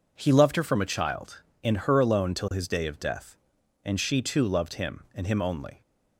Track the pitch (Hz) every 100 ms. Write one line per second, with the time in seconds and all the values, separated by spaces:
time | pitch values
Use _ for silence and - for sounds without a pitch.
0 | _ - 151 135 147 170 156 110 95 -
1 | 78 - - - _ _ 117 101 - 139
2 | 120 107 92 90 101 92 87 87 80 76
3 | 73 57 - _ _ _ _ _ 104 98
4 | - 135 117 151 113 90 82 - 87 -
5 | - - 92 107 90 82 67 - _ _
6 | _